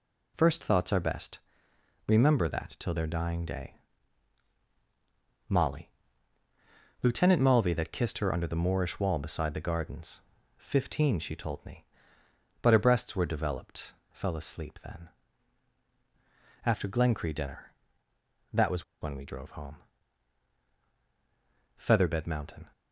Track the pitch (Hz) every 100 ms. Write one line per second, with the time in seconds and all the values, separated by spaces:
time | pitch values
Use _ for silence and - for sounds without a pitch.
0 | _ _ _ - 165 - - 95 - 98
1 | 90 80 - - _ _ _ _ _ _
2 | - 110 139 143 82 - - - 92 82
3 | 80 85 85 85 85 67 65 _ _ _
4 | _ _ _ _ _ _ _ _ _ _
5 | _ _ _ _ _ 95 76 76 - _
6 | _ _ _ _ _ _ _ _ _ _
7 | 123 - 185 165 131 123 92 82 80 -
8 | 120 - 98 85 82 82 87 95 90 -
9 | 98 78 71 - 78 78 82 82 80 73
10 | 80 - _ _ _ _ - 139 - -
11 | 151 90 - 78 80 73 - - _ _
12 | _ _ _ _ _ _ 120 110 123 123
13 | - 95 82 76 78 65 - - - _
14 | _ - 95 82 - - 76 - 76 78
15 | 82 _ _ _ _ _ _ _ _ _
16 | _ _ _ _ _ _ - 110 98 110
17 | 123 110 82 78 69 65 - _ _ _
18 | _ _ _ _ _ 107 104 90 - _
19 | 80 69 69 67 65 - 71 73 _ _
20 | _ _ _ _ _ _ _ _ _ _
21 | _ _ _ _ _ _ _ _ - 107
22 | 87 80 80 78 73 - 80 _ _